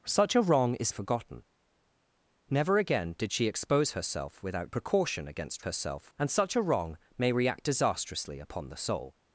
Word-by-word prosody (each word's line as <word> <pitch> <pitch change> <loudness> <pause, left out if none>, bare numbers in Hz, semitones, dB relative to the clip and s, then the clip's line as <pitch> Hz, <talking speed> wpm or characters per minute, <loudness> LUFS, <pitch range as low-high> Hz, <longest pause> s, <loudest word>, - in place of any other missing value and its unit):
Such 205 +4 +4
a 245 - +8
wrong 135 - +4
is 115 -6 0
forgotten. 100 - -3 1.1
Never 150 +9 +4
again 85 - +1
did 110 -3 -3
she 115 -2 +2
expose 145 +7 +2
herself 70 +7 -5
without 90 -2 -5
precaution 145 - 0
against 75 - -8
herself. 70 0 -5
And 145 -1 0
such 205 -1 +2
a 240 - +4
wrong 85 - 0 0.2
may 125 0 +3
react 125 +1 +1
disastrously 120 - 0
upon 75 - -10
the - - -14
soul. 65 - -4
125 Hz, 160 wpm, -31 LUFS, -, 1.1 s, a